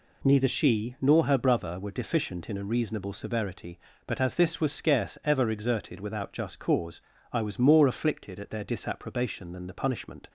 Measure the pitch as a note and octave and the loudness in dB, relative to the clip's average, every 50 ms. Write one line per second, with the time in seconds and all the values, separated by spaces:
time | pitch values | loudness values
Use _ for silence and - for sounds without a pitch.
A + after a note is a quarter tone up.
0 | _ _ _ _ - C3+ C#3 C3 C3 B2+ - - - C#3+ A#2 G#2+ G#2+ B2 B2 _ | _ _ _ _ 2 4 4 4 4 2 0 2 4 4 4 2 0 -6 -6 _
1 | C3 C3+ D3+ E3 C#3+ B2 C#3+ B2 A#2 C3 B2 A2 - E2+ F2 F#2+ G2 G#2 F#2+ - | 4 6 6 6 6 4 0 2 4 2 2 2 0 -6 -6 -6 -6 -6 -6 -6
2 | A#2 - - D#3 - - F#2 F2 - - G2+ G2 G2+ G2 A2+ A#2+ A#2 G2+ A2 G#2 | -4 0 -2 -2 -2 -2 -6 -8 -6 -6 -6 -6 -4 -2 0 0 0 -2 -4 -4
3 | F#2 G2+ F#2+ - - G#2+ A#2+ A2+ G#2+ F#2+ F2 - - F2 F2 _ _ - _ _ | -4 -6 -8 -6 -6 -4 -2 -2 -2 -4 -6 -10 -12 -12 -12 _ _ -20 _ _
4 | _ - B2 - C3 B2+ - - F3 E3 - - E3 D3 - - - D#3+ D3 A#2 | _ -6 -2 0 0 0 2 2 2 2 2 -2 -2 -2 -2 0 2 2 2 2
5 | G2 - - - - D3+ D3+ C3 B2+ A2 A2 G#2 G#2 A#2+ A#2 G#2+ - - F#2 - | 2 -2 -6 -4 0 0 2 2 2 0 0 -2 -2 -2 -2 -2 -4 -8 -10 -8
6 | G2 G2+ G#2+ G#2+ G2 - - - A2 - - - - - D#3 G#2+ E2+ E2+ E2+ - | -6 -6 -4 -6 -6 -6 -6 -6 -6 -6 -6 -6 0 0 2 2 0 -6 -10 -14
7 | _ _ _ _ _ _ - A#2 A2 G#2 G2 - A#2+ C#3 D#3 D#3+ D3 C3 A#2 - | _ _ _ _ _ _ -2 -2 -2 -2 0 4 6 8 8 8 6 4 2 0
8 | - D#3 C#3+ - - - F#2+ G2+ G2+ _ - G#2+ G2+ - A#2+ G#2+ - A#2 - - | -2 -2 -2 -2 -10 -12 -10 -10 -10 _ -6 -8 -4 -4 -4 -4 -4 -6 -6 -6
9 | - A2+ - B2 B2+ A#2 - - F#2+ E2+ F2 F2+ F2+ F#2 F#2+ - - C3+ B2+ - | -8 -6 -4 -2 -4 -4 -4 -10 -10 -10 -8 -8 -8 -8 -6 -4 -2 -2 -2 -4
10 | - - D2+ D2 - - | -6 -12 -12 -14 -14 -18